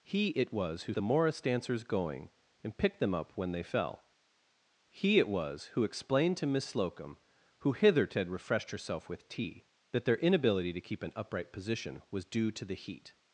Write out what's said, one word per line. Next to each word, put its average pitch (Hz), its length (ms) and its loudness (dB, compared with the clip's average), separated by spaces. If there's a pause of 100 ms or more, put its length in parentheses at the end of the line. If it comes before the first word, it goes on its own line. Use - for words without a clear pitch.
He 202 260 0
it 127 220 0
was 90 320 -2
who 104 100 -4
the 101 80 0
Morris 147 400 2
dancers 123 420 -2
going 85 480 -2 (320)
and - 140 -8
picked - 240 0
them 101 140 2
up 78 200 -4
when 90 180 -2
they 87 100 -4
fell. 87 400 -2 (880)
He 202 300 4
it 101 100 6
was 76 380 -2
who - 160 0
explained 147 560 2
to 156 80 -2
Miss 135 180 0
Slocum, 80 540 -4 (400)
who 139 140 0
hitherto 139 480 4
had 90 100 -2
refreshed 107 400 -2
herself 95 380 -6
with - 200 -10
tea, - 360 -8 (280)
that 123 120 0
their 120 120 6
inability 113 560 4
to 87 80 -4
keep - 220 -6
an 82 140 -6
upright 101 360 -6
position 101 580 -6
was 95 140 -4
due 110 280 0
to - 120 -10
the 95 100 -6
heat. - 400 -14 (180)